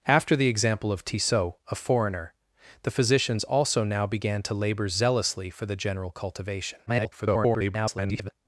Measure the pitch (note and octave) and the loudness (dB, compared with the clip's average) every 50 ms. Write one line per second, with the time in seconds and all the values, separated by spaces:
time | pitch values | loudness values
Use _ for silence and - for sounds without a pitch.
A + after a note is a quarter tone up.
0 | _ - C#3 D#3+ - - D#3+ C3+ C3+ B2+ A2+ G#2+ A#2+ A2+ A2 G#2 - G#2+ G2+ F#2 | _ 4 4 4 6 4 2 4 4 2 2 2 2 2 2 0 0 -2 -2 -2
1 | - - - G#2 - - A#2+ G#2+ F2+ F2 - _ _ - - - - - C3 A#2+ | -4 -6 -4 -2 0 2 2 2 0 0 -4 _ _ -8 -8 -6 0 0 2 2
2 | A2 G2+ F#2 F2 E2 - _ _ _ _ _ _ - - - _ - - - - | 2 0 -2 -6 -8 -12 _ _ _ _ _ _ -20 -20 -20 _ -6 -4 0 0
3 | B2+ A2+ C3+ C3+ - - A#2 G#2+ - - B2+ C#3 D3 - - B2 G#2+ G#2 G#2 G#2 | 2 4 4 2 2 0 -2 -2 -2 0 2 2 2 2 2 0 0 2 0 0
4 | G#2 G2+ A2+ G#2 - G#2 G#2 G#2 G2+ - A2 G2+ G#2 G#2 G#2+ G#2 G#2+ G2 F2+ G2+ | 0 0 -2 -2 0 -2 -2 -2 -2 -4 -2 -2 0 -2 0 -2 -2 -2 0 2
5 | A#2+ B2 B2+ A#2 G2+ - - - F#2+ F#2 - - A2+ G2+ G2+ F#2+ - G#2 F#2+ F#2+ | 2 2 2 2 0 -2 -4 -6 -8 -10 -8 -8 -6 -6 -6 -4 -2 -4 -4 -4
6 | F#2 F2+ - - - F#2+ - - F#2+ G2+ G2 F#2+ - - - - _ - A#2 A#2+ | -6 -8 -8 -8 -8 -8 -6 -6 -8 -6 -6 -6 -8 -10 -12 -12 _ -2 0 0
7 | A2 G#2+ - - G#2+ G#2 G2 A2 A2 A#2+ A2+ A2+ G2+ G2+ F#2+ A2 A2 G#2+ - F#2+ | 0 -2 -6 -4 0 2 2 4 4 2 2 2 0 0 0 0 -2 -2 -2 -2
8 | G2 G2 G2+ - G2 F#2+ _ _ _ | -2 -2 -2 -4 -6 -10 _ _ _